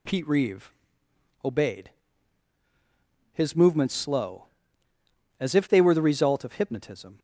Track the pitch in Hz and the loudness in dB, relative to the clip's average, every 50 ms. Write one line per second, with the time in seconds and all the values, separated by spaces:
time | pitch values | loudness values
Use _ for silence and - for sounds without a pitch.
0 | _ - 196 185 151 147 147 147 131 110 95 95 - - _ _ _ _ _ _ | _ -4 -6 -6 -2 0 0 0 0 -2 -6 -12 -18 -20 _ _ _ _ _ _
1 | _ _ _ _ _ _ _ _ - 135 123 147 147 127 98 98 95 - _ _ | _ _ _ _ _ _ _ _ -10 -6 -2 -2 -2 -2 -2 -4 -6 -6 _ _
2 | _ _ _ _ _ _ _ _ _ _ _ _ _ _ _ _ _ _ _ _ | _ _ _ _ _ _ _ _ _ _ _ _ _ _ _ _ _ _ _ _
3 | _ _ _ _ _ _ _ - 160 143 - 160 170 180 160 151 139 123 - - | _ _ _ _ _ _ _ -4 -4 -2 4 4 4 4 4 2 -2 -2 -4 -8
4 | - 147 143 131 107 92 95 92 - _ _ _ _ _ _ _ _ _ _ _ | -6 -4 -4 -4 -4 -6 -10 -16 -20 _ _ _ _ _ _ _ _ _ _ _
5 | _ _ _ _ _ _ _ _ 135 131 - 196 190 - 208 185 180 175 165 160 | _ _ _ _ _ _ _ _ -6 0 0 0 2 4 4 6 6 6 4 4
6 | 156 151 147 135 156 139 139 135 - 123 - - 208 - 117 104 - - 101 - | 2 0 2 2 0 0 0 -2 -6 -14 -6 -6 -6 -6 -6 -12 -12 -16 -18 -18
7 | - 95 101 110 | -20 -20 -20 _